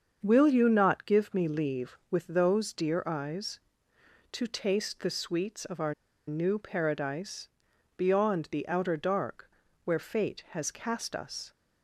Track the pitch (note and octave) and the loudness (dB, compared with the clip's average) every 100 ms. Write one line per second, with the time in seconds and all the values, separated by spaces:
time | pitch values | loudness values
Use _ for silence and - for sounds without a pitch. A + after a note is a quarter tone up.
0 | _ _ G3+ A#3+ D4+ B3+ A#3 G#3+ F#3+ - | _ _ 4 6 8 6 6 6 4 2
1 | - G#3 G#3 F#3+ E3 D3+ D3 C3 B2 - | 2 2 2 -2 0 0 -2 -2 -8 -12
2 | _ F3+ - E3+ F3+ G#3 G#3 - D#3 E3+ | _ -2 0 2 4 2 0 -4 -2 0
3 | - D#3 C#3+ F3 G#3+ - _ _ _ _ | -2 -4 -6 -6 -8 -12 _ _ _ _
4 | _ _ _ - A#3 - G#3 G3 - - | _ _ _ -8 -6 -4 0 0 -2 -6
5 | F3 - - E3+ G3+ - - E3+ D#3 D3 | -6 -6 -4 -4 -4 -8 -12 -4 -4 -6
6 | _ _ - D3+ F3 G#3 - F#3+ D#3+ D3+ | _ _ -8 -2 -2 -2 -4 -2 0 0
7 | C#3+ C#3+ G3+ - - _ _ _ _ - | -4 -6 -8 -14 -16 _ _ _ _ -2
8 | F#3 F#3+ G#3+ F#3 D3 D3+ - F3+ F#3 D#3+ | 2 4 2 0 -2 -6 -2 -2 0 -2
9 | F3+ G3 B2+ - - _ _ _ - D#3+ | 0 -2 -4 -10 -20 _ _ _ -2 -2
10 | - A3+ F3+ - - E3+ D3 - A#3 A#3 | -2 -2 -2 -4 -10 -8 -8 -8 -6 -6
11 | - - - - - _ _ _ | -6 -10 -10 -12 -14 _ _ _